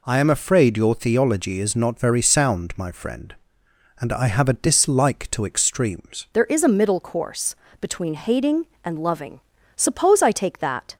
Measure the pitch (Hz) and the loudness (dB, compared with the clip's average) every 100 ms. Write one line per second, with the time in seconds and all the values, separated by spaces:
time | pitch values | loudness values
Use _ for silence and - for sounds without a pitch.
0 | - 127 147 143 - 190 127 107 110 113 | 0 2 2 0 2 4 6 4 0 0
1 | 123 120 135 101 101 95 104 117 117 113 | 0 2 2 0 -4 -4 -2 -2 -2 0
2 | 123 120 117 151 135 117 87 - 90 - | 0 2 2 2 2 0 -6 -8 -10 -8
3 | - 58 - - _ _ _ _ _ _ | -12 -12 -16 -20 _ _ _ _ _ _
4 | 120 113 127 101 139 120 165 - - 127 | -6 -2 0 2 2 2 2 2 2 2
5 | 139 - - - 101 - - - 117 87 | 2 0 -8 -4 -4 -2 -2 -2 -4 -4
6 | _ - - 220 240 311 311 202 208 180 | _ -18 -4 0 0 2 2 2 2 0
7 | - 170 - - - - _ _ 202 - | -4 -6 -6 -8 -8 -10 _ _ -10 -6
8 | 170 151 - 247 285 311 330 _ 175 160 | -6 -6 -2 0 2 -2 -4 _ -8 -4
9 | 165 160 139 135 _ _ _ - - - | -4 -4 -8 -16 _ _ _ -4 -4 2
10 | 359 403 277 - 185 - 147 123 - | 4 6 4 2 -4 -4 -6 -6 -10